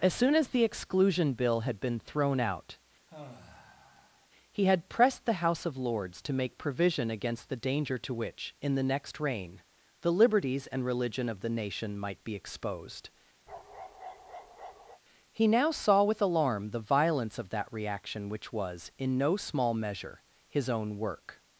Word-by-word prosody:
As 185 -1 +4
soon 265 +5 +4
as 310 -5 +3
the 245 -3 +3
Exclusion 185 - +3
Bill 115 -1 +1
had 115 -4 -4
been 120 -2 -1
thrown 140 +1 0
out, 95 -9 -3 1.7
he 200 - +1
had 190 -3 +3
pressed 250 +2 +4
the 225 -7 +1
House 170 -1 +1
of 155 -6 -4
Lords 110 -8 -3
to 140 - -3
make 130 -1 -2
provision 145 -4 +1
against 115 +2 -4
the 135 - -4
danger 130 +1 -1
to 115 +3 -5
which, 115 -1 -6
in 140 -1 0
the 135 -1 +1
next 135 +1 -2
reign, 100 - -4 0.4
the 170 - +2
liberties 180 - +4
and 130 -1 -4
religion 125 -1 -1
of 105 -4 -6
the 115 - -3
nation 105 -2 -4
might 100 -1 -7
be 110 -2 -5
exposed. - - -8 2.2
He 225 - +2
now 240 +8 +5
saw 205 -10 +5
with 215 +1 +2
alarm 145 - +2
the 120 - -4
violence 140 0 +2
of 110 -6 -7
that 110 +4 -4
reaction 105 -1 -5
which 105 +1 -8
was, 95 -4 -5
in 130 -1 0
no 145 +8 +3
small 130 - 0
measure, 105 -4 -6 0.2
his 140 -3 -1
own 105 -4 -2
work. 105 -6 -7
130 Hz, 160 wpm, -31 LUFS, 110-170 Hz, 2.2 s, now